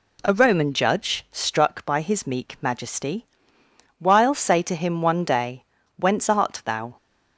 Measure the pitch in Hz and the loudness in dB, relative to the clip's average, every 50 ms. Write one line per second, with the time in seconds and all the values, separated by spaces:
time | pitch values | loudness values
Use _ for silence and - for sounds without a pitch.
0 | _ _ _ _ - - 196 196 254 254 196 165 147 143 135 - 131 113 139 208 | _ _ _ _ -2 -2 2 4 4 4 4 2 2 0 0 0 2 2 2 0
1 | - - - - - _ - - - - - 156 151 - - - _ - 143 151 | -2 -6 -6 -6 -8 _ -12 -8 -8 -2 2 2 2 2 0 -8 _ -2 -2 -2
2 | 156 165 214 196 - 139 127 127 123 - - _ - 131 123 - 123 - - - | 0 -2 -4 -4 -2 -6 -6 -6 -8 -10 -14 _ -4 -4 -4 -4 -8 -10 -10 -8
3 | - 135 170 233 - _ _ _ _ _ _ _ _ _ _ _ _ _ _ _ | -6 -6 -6 -8 -10 _ _ _ _ _ _ _ _ _ _ _ _ _ _ _
4 | 165 185 196 214 233 262 285 - - - 180 170 175 - 185 151 170 175 170 170 | 2 4 6 6 6 4 2 -2 0 2 2 2 2 -2 -4 -4 -2 -4 -2 0
5 | 165 165 165 175 175 160 135 120 123 123 123 131 _ _ _ _ _ _ _ - | 0 0 0 0 0 0 0 0 0 -4 -10 -14 _ _ _ _ _ _ _ 0
6 | - 185 214 196 - - 214 208 - - - - _ 113 110 110 113 120 123 _ | 0 0 0 2 0 0 2 2 0 -2 -4 -8 _ -6 -6 -6 -8 -10 -14 _
7 | _ _ _ _ _ _ _ | _ _ _ _ _ _ _